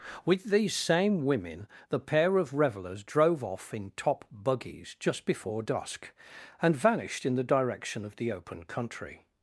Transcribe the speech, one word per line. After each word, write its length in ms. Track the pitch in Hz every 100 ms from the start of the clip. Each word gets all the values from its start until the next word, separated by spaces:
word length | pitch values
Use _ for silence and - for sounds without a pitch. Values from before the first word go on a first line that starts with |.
| - -
With 200 | - 185
these 300 | 214 202 202
same 500 | - - 170 202 190
women 420 | 135 135 85 80 104 - -
the 100 | 143
pair 380 | - 156 175 190
of 160 | 147
revellers 500 | 139 147 101 90 98
drove 420 | 101 147 160 165
off 300 | 110 95 -
in 180 | 113 98 -
top 280 | - 135 -
buggies 640 | 107 101 131 120 80 85 -
just 260 | 175 -
before 380 | - 170 117 110
dusk, 520 | 110 113 - - - _ - - - -
and 140 | 170
vanished 500 | 143 214 208 101 -
in 120 | 139 127
the 80 |
direction 600 | 127 139 127 101 - 113
of 120 | 104 -
the 160 | 117
open 320 | 95 - 87
country. 600 | 82 - 120 - 82 80 _ _